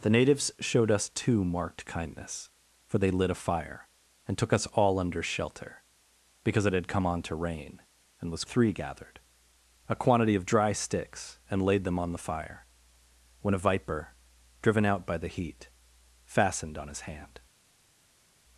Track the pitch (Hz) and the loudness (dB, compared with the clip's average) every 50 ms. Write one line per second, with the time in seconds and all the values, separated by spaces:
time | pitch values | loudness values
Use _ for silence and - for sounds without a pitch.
0 | - 110 110 120 127 135 143 131 - - - - 123 - - 127 113 107 107 101 | 4 4 6 6 6 6 4 4 2 -6 -6 -6 -6 0 2 2 4 4 2 2
1 | - - _ - - 135 120 104 95 87 87 87 85 85 - - - - - 85 | 0 -4 _ -2 0 2 4 4 4 2 0 -2 -4 -6 -8 -14 -16 -10 -8 -8
2 | 85 73 67 - - - - - - - _ _ _ _ _ _ _ _ - 107 | -8 -8 -10 -14 -12 -12 -12 -12 -12 -16 _ _ _ _ _ _ _ _ 0 2
3 | 98 95 92 92 92 90 87 - - - 87 82 73 76 - - - _ _ _ | 2 2 4 2 2 2 0 -2 -2 -2 -2 -2 -4 -8 -14 -16 -18 _ _ _
4 | _ _ _ _ _ - 95 - 120 - 123 117 - - - 113 104 98 95 95 | _ _ _ _ _ -6 -2 -2 2 2 2 0 0 0 2 4 4 4 4 2
5 | 90 90 82 85 78 - - - 90 65 - - - - - - _ _ _ _ | 0 -2 -2 -4 -6 -6 -6 -6 -6 -8 -8 -14 -16 -16 -18 -20 _ _ _ _
6 | _ _ _ _ _ _ _ _ _ 113 98 113 101 101 92 90 82 - - 101 | _ _ _ _ _ _ _ _ _ 0 0 2 2 2 2 0 -2 0 -2 0
7 | 92 87 87 87 80 - 80 80 85 85 82 78 69 73 - - _ _ _ _ | 0 0 0 -2 -4 -6 -6 -4 -4 -4 -4 -8 -10 -14 -18 -20 _ _ _ _
8 | _ _ _ _ - 85 82 82 - - - 127 120 110 87 - 76 69 67 - | _ _ _ _ -8 -8 -8 -8 -10 -2 2 4 4 4 2 -2 -8 -8 -10 -14
9 | - - _ - _ _ _ _ _ _ _ _ _ _ _ _ _ - 117 - | -18 -20 _ -20 _ _ _ _ _ _ _ _ _ _ _ _ _ -6 -6 0
10 | - 135 123 117 113 110 104 95 90 - 117 110 104 107 104 - - - - 90 | 4 4 4 6 6 4 4 2 2 2 2 4 4 2 0 -2 -4 -2 -2 -4
11 | - - - - - - - _ _ - 104 95 95 98 98 101 92 92 87 87 | -4 -6 -14 -16 -16 -16 -18 _ _ -4 -2 0 2 2 2 2 2 0 -2 -2
12 | 87 85 85 - - - 85 80 78 82 - - - _ _ _ _ _ _ _ | -2 -4 -6 -8 -6 -6 -6 -6 -8 -10 -14 -18 -20 _ _ _ _ _ _ _
13 | _ _ _ _ _ _ _ _ - 104 101 92 92 101 95 95 - - 80 76 | _ _ _ _ _ _ _ _ -2 -2 -2 0 2 0 0 0 -2 -6 -8 -8
14 | 80 - _ _ _ _ _ _ _ _ _ _ - 113 104 110 104 101 101 95 | -8 -12 _ _ _ _ _ _ _ _ _ _ 2 4 4 4 4 4 2 0
15 | 90 - 87 82 85 82 - - 87 76 69 _ - - _ _ _ _ _ _ | -2 -4 -6 -4 -6 -6 -6 -6 -8 -8 -10 _ -20 -20 _ _ _ _ _ _
16 | _ _ _ _ _ - - 123 104 92 - - - 78 76 78 73 71 - - | _ _ _ _ _ -2 2 2 2 2 2 -4 -8 -8 -10 -10 -10 -10 -12 -12
17 | - - 78 76 78 - _ - _ _ _ _ _ _ _ _ _ _ _ _ | -12 -12 -14 -14 -16 -20 _ -20 _ _ _ _ _ _ _ _ _ _ _ _
18 | _ _ _ _ _ _ _ _ _ _ _ | _ _ _ _ _ _ _ _ _ _ _